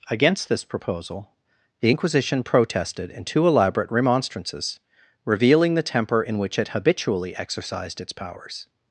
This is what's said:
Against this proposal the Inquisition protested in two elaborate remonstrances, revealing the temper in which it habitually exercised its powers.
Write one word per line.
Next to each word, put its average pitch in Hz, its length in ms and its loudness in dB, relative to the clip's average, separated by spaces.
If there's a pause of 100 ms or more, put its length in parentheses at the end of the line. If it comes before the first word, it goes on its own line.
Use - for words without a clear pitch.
Against 143 400 2
this - 140 0
proposal 98 640 -8 (500)
the 117 120 6
Inquisition 143 540 2
protested 92 680 0
in - 140 -12
two 160 240 0
elaborate 104 420 2
remonstrances, 120 920 -2 (420)
revealing 139 520 4
the 160 80 0
temper 113 380 0
in 107 200 -2
which 101 180 -4
it 110 120 -2
habitually 92 680 0
exercised - 640 -10
its 90 120 -12
powers. - 540 -14 (240)